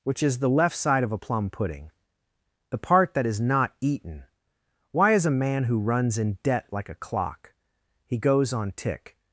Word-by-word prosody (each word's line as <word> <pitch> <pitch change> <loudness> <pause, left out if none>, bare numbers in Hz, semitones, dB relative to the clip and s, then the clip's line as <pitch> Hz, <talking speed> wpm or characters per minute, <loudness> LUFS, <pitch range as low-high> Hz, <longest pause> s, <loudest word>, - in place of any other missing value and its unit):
Which 135 +3 -2
is 135 -4 +1
the 135 -1 +1
left 160 +5 +3
side 135 -3 +2
of 120 - -2
a 110 - -3
plum 105 0 -3
pudding? 80 -7 -7 0.8
The - - -4
part 185 +1 +4
that 135 -3 0
is 110 -1 -2
not 130 +1 +1
eaten. 85 - -4 0.7
Why 200 +7 +5
is 200 -5 +4
a 160 - +3
man 135 0 0
who 120 -1 +1
runs 115 +1 0
in 105 -3 -2
debt 125 -4 -1
like 100 0 -7
a - - -11
clock? - - -6 0.5
He 125 - -4
goes 135 +2 +2
on 110 -5 -3
tick. - - -8
125 Hz, 195 wpm, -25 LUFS, 110-140 Hz, 0.8 s, Why